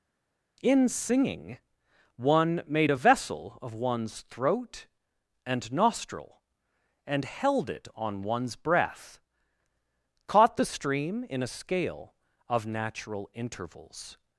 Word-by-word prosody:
In 260 0 +5
singing, 245 +3 -1 0.6
one 160 +6 +3
made 155 0 +3
a 145 - +4
vessel 135 - +3
of 125 -2 -11
one's 115 -1 -4
throat 215 - -3 0.6
and 125 -2 -3
nostril 225 +8 -1 0.6
and 140 -1 -2
held 265 - 0
it - - -9
on 105 -3 -6
one's 120 +2 -3
breath, - - 0 1.1
caught - - +7
the - - +3
stream 150 - -3
in 130 - -4
a - - -3
scale 180 +8 -5 0.3
of 120 -2 -1
natural 110 -2 -6
intervals. 115 -8 -11
130 Hz, 110 wpm, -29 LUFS, 115-180 Hz, 1.1 s, caught